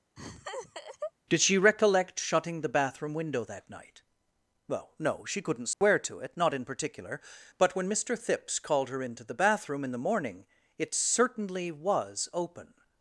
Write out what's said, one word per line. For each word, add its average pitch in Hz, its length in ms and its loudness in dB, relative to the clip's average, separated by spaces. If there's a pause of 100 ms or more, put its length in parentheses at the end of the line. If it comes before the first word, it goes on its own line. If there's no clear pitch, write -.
(1300)
Did 165 120 4
she 190 180 4
recollect 202 600 4
shutting 165 440 -2
the 143 120 -4
bathroom 147 380 0
window 147 320 -2
that 101 240 -14
night? - 320 -18 (680)
Well, 117 280 -4
no, 147 280 -2
she - 160 -4
couldn't 123 280 -4
swear 196 300 6
to 101 200 -8
it, 131 180 -8
not 170 160 2
in 127 120 -4
particular, 127 560 -8 (360)
but 185 180 4
when 185 140 0
Mister 214 260 -2
Thipps - 460 -2
called 139 260 2
her 131 160 -4
into 120 220 -8
the 127 80 -10
bathroom 165 500 0
in 131 80 -4
the 123 60 -4
morning 139 480 -2 (320)
it - 180 -4
certainly 202 760 0
was 147 640 0
open. 165 440 -4 (260)